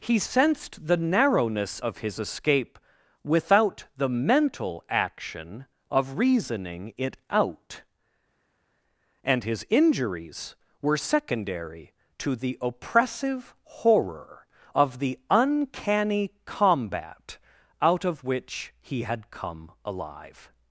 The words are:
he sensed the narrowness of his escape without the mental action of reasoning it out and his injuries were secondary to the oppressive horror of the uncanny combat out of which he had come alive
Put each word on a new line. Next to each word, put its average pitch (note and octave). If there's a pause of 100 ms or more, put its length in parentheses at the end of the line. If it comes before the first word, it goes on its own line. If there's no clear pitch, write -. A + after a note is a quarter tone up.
he A#3
sensed C4
the F3
narrowness E3
of A#2
his G#2+
escape C3+ (420)
without F3 (140)
the C3+
mental B2+
action F#2+ (260)
of C3+
reasoning A2+
it C3 (120)
out A2+ (1400)
and B2+
his A2
injuries B2+ (240)
were D3
secondary F2+ (240)
to C#3
the B2+
oppressive B3
horror G#2 (260)
of C3
the C3 (120)
uncanny G#3 (100)
combat G#2 (420)
out E3+
of E3+
which -
he A#2+
had A2
come D#2+ (120)
alive D2+ (180)